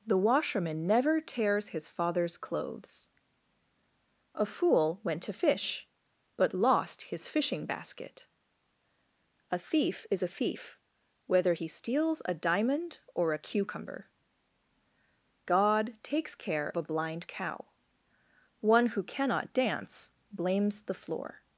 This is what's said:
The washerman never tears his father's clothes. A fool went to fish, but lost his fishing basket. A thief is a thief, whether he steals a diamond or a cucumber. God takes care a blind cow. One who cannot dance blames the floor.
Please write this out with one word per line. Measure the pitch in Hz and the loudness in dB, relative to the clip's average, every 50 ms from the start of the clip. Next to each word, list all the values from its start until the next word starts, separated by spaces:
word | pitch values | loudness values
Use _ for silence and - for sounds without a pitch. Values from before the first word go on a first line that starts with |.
| _ | _
The | 220 190 | 2 2
washerman | 185 190 220 247 294 311 - - 214 175 165 156 160 160 | 4 4 4 4 4 2 0 -2 -2 -2 -2 -2 -2 2
never | 180 214 240 262 302 320 320 | 4 4 4 4 4 2 0
tears | 311 - - 247 220 202 202 208 208 - | -2 -4 -2 0 2 2 2 0 -2 -4
his | - 160 156 | -6 -6 -6
father's | - - - 170 170 170 175 175 170 - | -6 -4 -2 0 0 2 0 0 0 -2
clothes. | - - - 170 151 139 - - - - - - - - _ _ _ _ _ _ _ _ _ _ _ _ _ _ _ _ _ _ _ _ _ _ _ _ _ _ | -8 -8 -4 -4 -4 -4 -4 -8 -10 -10 -10 -10 -10 -10 _ _ _ _ _ _ _ _ _ _ _ _ _ _ _ _ _ _ _ _ _ _ _ _ _ _
A | - 214 | -2 -2
fool | 208 - - 349 349 262 170 156 156 175 196 - | -2 0 0 4 4 6 6 4 2 0 -2 -4
went | 196 160 170 - | -4 -4 -4 -6
to | - - | -8 -4
fish, | - - 320 - - - - - - - _ _ _ _ _ _ _ _ _ _ | 2 2 2 2 2 0 -4 -4 -6 -10 _ _ _ _ _ _ _ _ _ _
but | - - 151 - | 0 0 2 2
lost | 180 202 254 233 156 - - - - - | 2 4 4 4 4 2 -2 -6 -6 -6
his | - 180 165 - | -8 -8 -8 -8
fishing | - - 311 - - 170 151 156 | -2 0 0 0 0 -2 -2 -2
basket. | - 143 - 160 - - - - - _ - - _ _ _ _ _ _ _ _ _ _ _ _ _ _ _ _ _ _ _ _ _ _ _ _ _ | -2 -2 -2 -4 -8 -8 -8 -12 -12 _ -18 -20 _ _ _ _ _ _ _ _ _ _ _ _ _ _ _ _ _ _ _ _ _ _ _ _ _
A | 180 180 | -4 -4
thief | - - - 311 240 180 196 - - - | -2 0 2 2 2 2 -2 -4 -4 -4
is | 202 175 - | -2 -2 -2
a | |
thief, | 170 - - 254 175 - - - - - _ _ _ _ _ _ _ _ _ _ | -4 -2 -2 -2 -2 -2 -4 -12 -16 -18 _ _ _ _ _ _ _ _ _ _
whether | - 180 185 175 180 | 2 2 4 4 4
he | 170 - 165 | 0 0 -2
steals | 160 - - - 233 247 294 320 320 320 311 - | -4 -4 -4 -2 0 0 2 2 0 0 -2 -2
a | - 175 | -4 -4
diamond | 160 - 170 170 190 220 247 277 311 349 339 - - _ - | 0 0 0 2 2 2 0 0 -2 -4 -8 -10 -16 _ -8
or | _ - 175 160 | _ -2 0 0
a | 156 151 | 0 -4
cucumber. | - - - 208 196 208 - - - - - - - _ _ _ _ _ _ _ _ _ _ _ _ _ _ _ _ _ _ _ _ _ _ _ _ _ _ _ _ | -6 -4 -2 -2 -2 -2 -6 -10 -10 -10 -12 -12 -14 _ _ _ _ _ _ _ _ _ _ _ _ _ _ _ _ _ _ _ _ _ _ _ _ _ _ _ _
God | - 175 185 202 208 214 214 220 240 226 - | 2 4 4 6 4 4 2 0 -2 -6 -12
takes | - - 285 311 311 - - | -8 -2 -2 -2 -2 -4 -10
care | - - 214 160 151 147 - - | -8 -4 -2 -2 -2 -2 -2 -4
a | 170 | -4
blind | 156 - 156 156 160 160 160 165 170 | -4 -2 -2 -2 -2 -4 -6 -8 -10
cow. | - - - 185 165 - - - _ _ _ _ _ _ _ _ _ _ _ _ _ _ _ _ _ _ _ | -12 -8 -6 -6 -6 -6 -8 -14 _ _ _ _ _ _ _ _ _ _ _ _ _ _ _ _ _ _ _
One | - 214 226 233 240 | 4 6 6 6 6
who | 226 - 208 | 4 2 -2
cannot | 180 - - - 269 262 185 151 - - | -4 -4 -2 -2 0 2 2 0 -2 0
dance | _ 254 262 214 156 - - - - - - - _ _ _ _ | _ 2 2 2 0 -2 -4 -6 -8 -8 -8 -8 _ _ _ _
blames | 208 190 170 185 190 202 208 208 202 - | -6 -2 0 0 2 2 2 0 0 -2
the | - - 185 | -6 -6 -8
floor. | - - - 165 - - - - - _ _ _ | -8 -6 -6 -6 -4 -6 -8 -12 -14 _ _ _